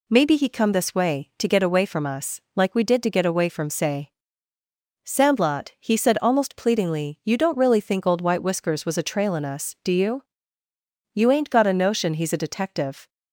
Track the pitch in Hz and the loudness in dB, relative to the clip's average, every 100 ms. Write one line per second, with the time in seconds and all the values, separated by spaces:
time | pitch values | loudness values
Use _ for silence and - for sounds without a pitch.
0 | _ 226 294 311 269 - 214 190 - 185 | _ 4 4 2 0 0 0 0 -2 -2
1 | 180 143 147 _ 190 196 185 180 196 160 | -2 -2 -8 _ 0 2 2 2 0 -4
2 | 143 135 - - _ - 190 233 226 247 | -4 -6 -10 -12 _ -2 0 0 2 0
3 | 233 190 175 170 175 - 151 - 156 143 | 2 0 0 0 -2 -2 -6 -2 -4 -4
4 | 147 _ _ _ _ _ _ _ _ _ | -10 _ _ _ _ _ _ _ _ _
5 | - - 285 262 160 143 - _ - 226 | -6 2 2 4 0 -2 -8 _ -2 2
6 | 247 214 233 269 269 - 233 226 175 156 | 2 2 2 0 -2 -2 0 0 0 -4
7 | 147 151 - 247 330 254 254 220 - 196 | -6 -6 -4 0 0 2 4 2 2 -2
8 | 180 175 175 175 180 185 - 151 - 165 | 0 0 0 0 -2 -4 -4 -4 -2 -4
9 | 160 208 208 165 143 139 - - - 180 | -4 -2 -2 -2 -6 -8 -10 -8 -2 0
10 | 196 262 _ _ _ _ _ _ _ _ | 0 -4 _ _ _ _ _ _ _ _
11 | _ - 233 285 294 240 208 185 185 214 | _ 0 2 2 2 2 4 2 0 0
12 | 170 156 160 160 156 - 196 - 139 135 | -2 -2 -2 -2 -4 -6 -6 -4 -6 -8
13 | - _ _ | -20 _ _